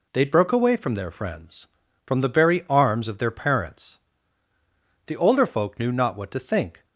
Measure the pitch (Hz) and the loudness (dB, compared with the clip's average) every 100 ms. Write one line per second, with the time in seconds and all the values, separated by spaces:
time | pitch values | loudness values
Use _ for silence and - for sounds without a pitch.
0 | _ 127 139 160 185 247 240 240 143 104 | _ -2 2 2 2 2 2 0 -2 -4
1 | 92 - 95 82 80 - - _ _ _ | -6 -8 -10 -10 -16 -20 -20 _ _ _
2 | - 131 131 160 165 175 170 139 131 110 | -4 -2 0 2 4 2 2 2 4 0
3 | 110 98 117 - 147 131 85 - - - | -4 -4 -4 -2 -2 0 -2 -12 -20 -20
4 | _ _ _ _ _ _ _ _ _ _ | _ _ _ _ _ _ _ _ _ _
5 | - 113 175 247 - - 104 - 120 123 | -12 0 2 4 0 -2 -4 -4 -4 0
6 | 123 104 98 131 - 220 95 - _ | -2 -2 -8 -10 -4 -4 -4 -10 _